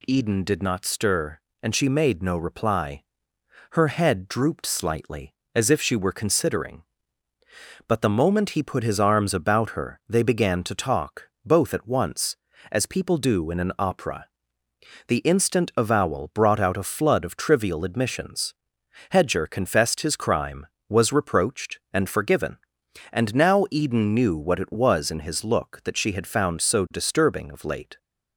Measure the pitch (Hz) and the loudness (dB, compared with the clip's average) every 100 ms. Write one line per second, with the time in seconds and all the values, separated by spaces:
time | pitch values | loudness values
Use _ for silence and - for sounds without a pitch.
0 | - 131 110 98 90 92 92 92 - - | 0 0 2 -2 0 0 -2 -4 -6 -2
1 | 107 90 76 78 _ _ 117 - 139 139 | 0 0 -2 -10 _ _ -4 0 0 2
2 | 151 85 92 87 82 - 110 95 73 69 | 0 0 -2 -2 -4 -4 -2 -2 -4 -10
3 | _ _ _ _ _ - - 165 156 - | _ _ _ _ _ -20 -4 0 0 2
4 | 165 98 92 120 147 170 - - 87 78 | 2 2 -4 0 0 0 -6 -4 -2 -4
5 | - 76 69 _ _ 117 110 147 - 117 | -8 -12 -12 _ _ 0 2 2 2 0
6 | 92 - 104 - 165 98 65 73 _ _ | 0 -2 -2 0 0 -2 -6 -12 _ _
7 | _ _ _ _ _ - - - - 113 | _ _ _ _ _ -20 -20 -20 -2 0
8 | 110 104 165 208 202 160 143 131 113 101 | 2 4 4 4 0 -2 -2 -2 0 2
9 | 101 107 101 92 80 107 107 - 65 - | 4 4 2 0 2 2 0 -6 -8 -12
10 | - 117 117 113 104 90 87 - 131 107 | -2 2 2 2 2 0 -4 -8 -2 -2
11 | 73 - - _ - 165 135 - 107 127 | -2 -12 -20 _ 2 2 4 -2 -2 -2
12 | 87 - - - _ _ - 107 - 190 | -2 -4 -6 -8 _ _ -4 -4 -2 -4
13 | 185 170 131 98 80 85 90 - 95 - | -2 0 2 0 0 -2 -2 -2 -4 -4
14 | - 71 - _ _ _ _ _ - - | -10 -10 -16 _ _ _ _ _ -20 -20
15 | - 120 151 190 - 185 175 - 110 110 | -6 -2 2 2 2 0 0 -2 2 2
16 | 90 71 76 - 107 104 92 92 92 - | 2 -2 -8 2 4 4 2 0 -6 -2
17 | 151 104 85 - - 147 104 80 92 104 | 2 2 0 -8 2 2 2 -4 -4 -2
18 | 127 - - - - _ _ _ _ - | -4 -4 -10 -8 -8 _ _ _ _ -20
19 | - 190 147 87 78 - 92 110 117 - | 2 2 4 0 -2 -4 0 2 2 0
20 | - - - 85 71 69 - _ _ 107 | -4 -2 0 0 -2 -10 -18 _ _ 2
21 | 113 143 - 98 101 - - - _ 98 | 4 2 2 2 2 -4 -12 -14 _ -4
22 | 95 104 101 185 76 - _ _ _ - | 0 -2 0 0 0 -8 _ _ _ -20
23 | - - 110 120 170 196 190 147 151 117 | -8 -2 0 4 4 4 2 -2 0 2
24 | 104 113 120 80 76 90 95 107 127 87 | 2 2 2 0 -2 -2 -2 0 2 2
25 | 71 80 78 80 107 107 - - - - | 0 -6 -6 -6 -2 -2 -2 -10 -8 -4
26 | 110 95 90 110 92 82 - 110 92 85 | -4 -4 -4 -2 0 0 0 0 0 -4
27 | - - 156 82 73 73 78 67 - - | -2 2 2 0 -12 -12 -8 -8 -8 -20
28 | _ _ _ | _ _ _